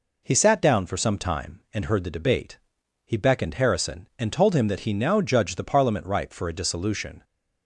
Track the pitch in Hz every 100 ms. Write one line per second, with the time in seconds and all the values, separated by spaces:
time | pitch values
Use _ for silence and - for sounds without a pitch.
0 | _ _ - 135 208 214 156 110 90 92
1 | 113 101 - 78 - 80 _ 110 76 107
2 | 87 80 82 95 - - _ _ _ _
3 | _ 113 131 127 85 76 131 87 - 87
4 | - - 110 139 208 165 107 95 113 101
5 | 131 214 180 123 101 90 - 143 131 104
6 | 92 98 71 - 87 80 80 85 101 101
7 | 76 78 _ _ _ _